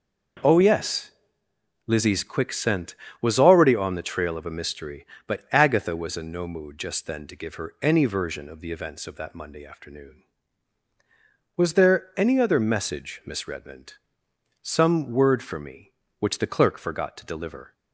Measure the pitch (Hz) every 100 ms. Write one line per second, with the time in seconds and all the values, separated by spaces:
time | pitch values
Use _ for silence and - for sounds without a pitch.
0 | _ _ _ - 139 165 196 208 - -
1 | - _ _ _ _ _ _ _ - 113
2 | 107 95 - - 127 - 117 98 85 -
3 | - - 120 113 151 185 147 113 95 90
4 | - - 87 82 82 82 82 - 78 71
5 | _ - - 104 _ 139 151 113 - 82
6 | 82 85 80 87 87 82 76 76 90 -
7 | - 78 76 - 80 - 82 _ 147 165
8 | 131 98 87 82 71 80 85 82 80 76
9 | - 78 80 82 76 73 71 69 73 73
10 | 69 65 _ _ _ _ _ _ _ _
11 | _ _ _ _ _ - 175 196 185 185
12 | - - 214 262 233 151 110 107 - 71
13 | 67 - - 76 - 69 67 67 67 -
14 | _ _ _ _ _ _ - - 165 165
15 | 139 120 135 127 - 76 71 67 _ _
16 | _ _ 104 - 107 - 120 - - 78
17 | 78 - - 80 82 67 64 _ _